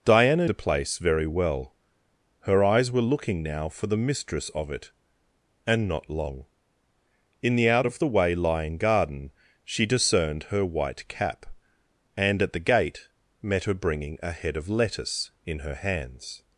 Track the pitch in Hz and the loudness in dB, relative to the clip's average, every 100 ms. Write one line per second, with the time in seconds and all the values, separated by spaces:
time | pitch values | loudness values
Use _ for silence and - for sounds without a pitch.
0 | - 110 123 165 170 - - 73 69 - | 6 6 6 4 2 0 0 0 -2 -2
1 | 85 80 80 85 87 69 65 _ _ _ | 0 2 0 0 0 -2 -8 _ _ _
2 | _ _ _ _ - 98 101 110 127 123 | _ _ _ _ 2 4 6 4 2 0
3 | 117 143 - 90 78 76 78 - 104 107 | 0 -2 -2 -4 -4 -4 -6 -6 -2 0
4 | 123 143 - 78 - 76 73 67 - _ | 0 -4 -4 -6 -6 -6 -6 -8 -10 _
5 | _ _ _ _ _ _ - 113 104 80 | _ _ _ _ _ _ 0 0 2 -4
6 | - 78 73 67 69 _ _ _ _ _ | -4 -6 -6 -8 -16 _ _ _ _ _
7 | _ _ _ _ 123 120 117 120 123 - | _ _ _ _ 0 4 4 4 2 0
8 | 160 104 90 87 85 80 78 82 107 110 | 2 4 4 2 0 0 -2 0 2 2
9 | 78 69 69 _ _ _ - - 110 123 | 0 -4 -14 _ _ _ -10 -2 2 2
10 | - 98 78 78 - 101 95 80 71 64 | 2 2 2 -4 -4 -2 0 -2 -4 -6
11 | - - 95 - - - _ _ _ _ | -16 -4 -4 -4 -14 -16 _ _ _ _
12 | _ - 98 101 95 87 82 117 80 - | _ -2 0 2 0 0 2 2 2 -4
13 | - _ _ _ 107 95 107 92 92 76 | -20 _ _ _ -2 -2 -2 -2 -2 -2
14 | 73 80 85 82 82 76 85 110 113 - | -6 -8 -8 -6 -4 -4 -4 0 0 -2
15 | - - - _ - 78 73 69 101 90 | -8 -8 -10 _ -8 -8 -6 -6 -4 -4
16 | 64 60 - - _ | -6 -14 -18 -18 _